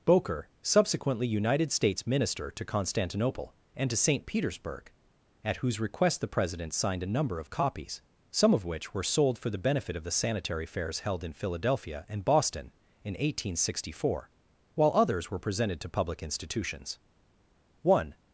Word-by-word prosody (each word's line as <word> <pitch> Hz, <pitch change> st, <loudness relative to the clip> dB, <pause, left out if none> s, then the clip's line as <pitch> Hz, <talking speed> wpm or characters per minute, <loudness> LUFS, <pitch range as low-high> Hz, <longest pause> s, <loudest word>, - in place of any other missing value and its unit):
Boker, 175 Hz, +2 st, +4 dB
subsequently 140 Hz, -, +4 dB
United 120 Hz, +8 st, +1 dB
States 95 Hz, +2 st, +2 dB
Minister 130 Hz, -3 st, 0 dB
to -, -, -8 dB
Constantinople 105 Hz, +8 st, -2 dB, 0.2 s
and 130 Hz, 0 st, -1 dB
to 115 Hz, -, 0 dB
Saint -, -, +4 dB
Petersburg, -, -, -5 dB, 0.5 s
at -, -, -1 dB
whose 120 Hz, -4 st, -1 dB
request 125 Hz, -, +1 dB
the -, -, -1 dB
President 85 Hz, -3 st, -2 dB
signed 90 Hz, -1 st, 0 dB
a 100 Hz, +4 st, -3 dB
number 130 Hz, -, 0 dB
of 80 Hz, -, -9 dB
copies, -, -, -3 dB, 0.3 s
some 215 Hz, +1 st, +6 dB
of 100 Hz, -, +1 dB
which 85 Hz, -2 st, -7 dB
were -, -, -3 dB
sold 135 Hz, -6 st, +3 dB
for 120 Hz, -, -4 dB
the 105 Hz, -, -4 dB
benefit 130 Hz, -6 st, 0 dB
of 85 Hz, -, -12 dB
the 85 Hz, -, -6 dB
Sanitary 90 Hz, -7 st, 0 dB
Fairs 80 Hz, -2 st, -4 dB
held 95 Hz, -4 st, -3 dB
in 85 Hz, -4 st, -8 dB
Philadelphia 85 Hz, -, -2 dB
and 105 Hz, -2 st, -6 dB
Boston -, -, +3 dB, 0.3 s
in 100 Hz, -2 st, -6 dB
eighteen 130 Hz, -, -2 dB
sixty 80 Hz, -, 0 dB
four, -, -, -2 dB, 0.4 s
while 150 Hz, -2 st, +5 dB
others 225 Hz, +2 st, +3 dB
were 90 Hz, -3 st, -5 dB
presented 100 Hz, -3 st, -2 dB
to -, -, -7 dB
public -, -, -3 dB
institutions. 75 Hz, -2 st, -4 dB, 0.8 s
One -, -, +4 dB
105 Hz, 165 wpm, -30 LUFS, 85-135 Hz, 0.8 s, some